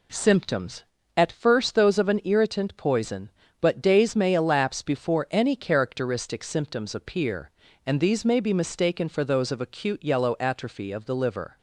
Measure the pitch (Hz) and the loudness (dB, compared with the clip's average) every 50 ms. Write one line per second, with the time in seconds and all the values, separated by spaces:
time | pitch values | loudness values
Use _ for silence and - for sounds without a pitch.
0 | _ _ - - - 220 202 180 - - 123 98 90 - - - _ _ _ _ | _ _ -12 0 4 4 4 4 2 -2 -4 -4 -4 -8 -12 -16 _ _ _ _
1 | _ _ _ - 170 - - _ - 233 240 262 247 - - 226 208 202 196 208 | _ _ _ 0 0 0 0 _ 2 4 4 4 2 0 2 4 4 4 4 2
2 | 196 190 208 208 - 175 202 214 220 214 - 202 196 196 - - - 151 131 117 | 0 0 0 -2 0 0 2 2 2 0 -2 -6 -6 -6 -8 -4 -2 0 0 0
3 | 110 - 101 95 95 104 _ _ _ _ _ _ - 165 - 135 - 190 190 202 | 0 -4 -8 -10 -10 -14 _ _ _ _ _ _ 0 0 0 2 2 4 6 6
4 | 233 220 - 220 190 185 185 165 160 165 151 139 135 131 - - - - 143 - | 4 4 2 0 2 2 2 2 2 2 2 2 2 0 -2 -8 -4 -4 -4 -4
5 | - - 165 156 143 _ - 202 233 277 277 - - - 165 139 131 - - - | -2 -2 -2 -2 -2 _ 0 0 0 0 -2 -4 -2 0 2 2 2 0 -4 -6
6 | 131 123 123 117 - - - 110 - - - 160 151 - - 120 107 104 - 107 | -4 -4 -4 -4 -4 -8 -10 -10 -10 -6 -4 -4 -4 -4 -8 -8 -8 -8 -10 -10
7 | _ - - 185 151 120 98 85 - - _ _ _ - _ _ _ 135 143 143 | _ -8 -6 -4 -4 -4 -4 -6 -10 -14 _ _ _ -20 _ _ _ -4 0 0
8 | 156 190 226 220 - 233 240 254 196 214 196 180 165 - - - 180 175 170 - | 2 0 0 0 0 0 0 2 0 0 0 0 -2 -4 -2 -2 -2 -2 0 -2
9 | 170 156 - - 147 131 139 131 131 - 135 113 123 - - - - 208 208 - | -6 -4 -2 -4 -2 0 0 0 0 -2 -4 -6 -6 -10 -10 -6 -6 -6 -6 -4
10 | - 147 139 127 127 123 117 _ 127 131 131 - - 120 - - 101 98 95 107 | -2 0 0 2 2 0 -2 _ -2 -4 -4 -4 -10 -12 -10 -10 -8 -8 -8 -8
11 | 110 - 131 131 131 120 98 101 82 82 - _ | -6 -6 -4 -2 -2 -2 -4 -6 -10 -10 -14 _